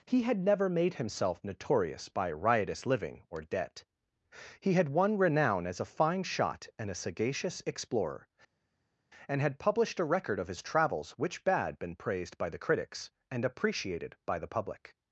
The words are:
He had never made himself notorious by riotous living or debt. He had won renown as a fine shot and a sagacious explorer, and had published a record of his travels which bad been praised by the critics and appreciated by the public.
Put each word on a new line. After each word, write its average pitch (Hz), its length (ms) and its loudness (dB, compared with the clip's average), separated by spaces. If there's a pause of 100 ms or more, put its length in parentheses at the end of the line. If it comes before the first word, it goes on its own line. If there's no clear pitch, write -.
He 247 160 4
had 226 160 2
never 196 280 4
made 175 280 2
himself 104 480 -2
notorious 98 640 0
by 92 220 0
riotous 92 560 0
living 90 420 -2
or 80 140 -8
debt. 85 420 -4 (720)
He 196 140 2
had 170 160 4
won 185 260 4
renown 147 520 4
as 92 120 -6
a 110 120 -6
fine 175 320 0
shot - 440 -2 (120)
and 107 100 -4
a 92 60 -6
sagacious 123 720 -4
explorer, 95 600 -4 (1040)
and 143 100 0
had 139 200 0
published 214 380 2
a 185 60 2
record 147 340 0
of 90 100 -2
his 90 140 -8
travels 113 500 2
which - 340 -4
bad 113 320 0
been 85 180 -8
praised 90 420 -4
by 90 120 -2
the 85 80 -10
critics - 520 -2 (220)
and 123 140 -2
appreciated 104 800 -4
by 90 120 -2
the 82 100 -8
public. - 460 -6 (180)